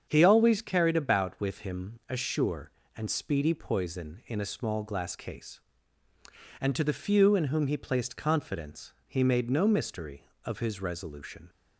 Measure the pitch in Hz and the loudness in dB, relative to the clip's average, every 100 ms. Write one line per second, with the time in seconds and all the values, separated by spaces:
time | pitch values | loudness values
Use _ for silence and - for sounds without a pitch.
0 | _ 151 175 220 233 214 - 185 165 165 | _ 6 8 8 6 4 0 2 2 2
1 | 131 101 92 - 98 - 98 92 95 117 | 2 2 0 -2 -4 -4 -6 -6 -8 -12
2 | _ 127 - - 113 80 73 _ _ - | _ -6 -4 -2 -2 -2 -10 _ _ -8
3 | 110 - - 143 147 160 - 104 90 90 | -6 -6 -2 0 0 -2 -2 -2 -2 -6
4 | 78 92 - 107 101 - 117 107 104 98 | -10 -12 -8 -6 -4 -4 -2 -2 -2 -4
5 | 90 - - - - - _ _ _ _ | -4 -8 -10 -10 -14 -20 _ _ _ _
6 | _ _ - - - - 135 131 147 135 | _ _ -20 -20 -20 -4 -2 0 0 -2
7 | - 208 196 202 147 156 139 147 - 127 | 2 6 6 4 2 0 0 -2 -2 -2
8 | 117 - 151 156 - 82 76 - - _ | -2 -6 0 -2 -2 -8 -8 -14 -18 _
9 | _ 131 127 123 120 139 208 202 - - | _ 2 2 2 0 0 2 2 -2 -8
10 | 78 69 _ _ - 107 117 98 92 87 | -10 -12 _ _ -10 -4 -4 -2 -6 -6
11 | 85 73 - 82 85 _ _ | -8 -10 -12 -14 -18 _ _